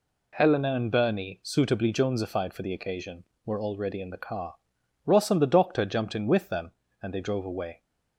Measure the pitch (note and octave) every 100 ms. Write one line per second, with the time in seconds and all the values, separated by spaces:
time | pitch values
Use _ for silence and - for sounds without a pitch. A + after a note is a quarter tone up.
0 | _ _ _ - D#3 C#3+ C3+ C3 A#2+ A#2+
1 | A#2+ G#2 F#2+ F#2 - - C3+ A#2 A#2 A2
2 | C3 B2 A2 G#2 F#2 - G2 F2+ - F#2
3 | F2+ F2 - _ - G#2 G#2+ G2+ G2+ G2
4 | F#2 F#2 - G#2 E2+ - _ _ _ _
5 | - G3+ G#3 F#3+ C#3 F3 F3+ - G2+ A2+
6 | A2 A2+ G#2 F#3 - F2 E2 _ _ _
7 | G2 G2 F#2 G2+ F#2+ F2+ E2+ E2 _ _
8 | _